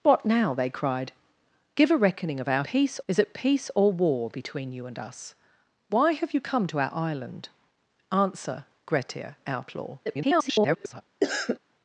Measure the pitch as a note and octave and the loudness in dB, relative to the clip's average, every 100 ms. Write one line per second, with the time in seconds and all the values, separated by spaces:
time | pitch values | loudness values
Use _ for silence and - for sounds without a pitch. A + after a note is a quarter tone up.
0 | D4+ C4+ G#3+ A#3 F#3+ C3 B2+ - C#3+ B2+ | 6 6 4 2 2 0 -2 -2 -2 -2
1 | C3 _ _ _ _ _ _ - D4 D#4+ | -6 _ _ _ _ _ _ 2 4 6
2 | G3 F#3 E3+ C3+ C3 C3 D3 C4+ C#4 - | 4 2 -6 -4 0 0 0 0 0 -2
3 | - F3+ G3+ - C4 C#4 - - G3+ F3 | -2 0 0 0 0 0 0 2 2 4
4 | F3+ B2+ A2+ - - D3 C3 B2+ B2 B2 | 2 2 -4 -8 -10 -8 -8 -10 -12 -12
5 | A2 - - _ _ _ _ _ _ G#3 | -12 -14 -20 _ _ _ _ _ _ 2
6 | D#4 D4+ D#4+ C#4+ - B3+ F3+ D3+ C3+ - | 2 2 -2 -2 0 0 0 0 -2 -2
7 | D#3+ C#3+ A#2+ A2+ - _ _ _ _ _ | -4 -4 -8 -12 -16 _ _ _ _ _
8 | _ F#3 G3 F#3 - C3+ - _ - D3+ | _ 0 0 -2 -8 -8 -12 _ -2 -2
9 | - C3+ A#2+ D3 - B2+ - - - C3+ | -2 -10 -12 -10 -6 -6 -6 -10 -10 -8
10 | - C3+ G#3 E4+ - - G#3 E3 - B2 | -6 -2 2 2 2 2 2 0 -6 -16
11 | _ _ - - - - _ _ | _ _ -2 0 -4 -6 _ _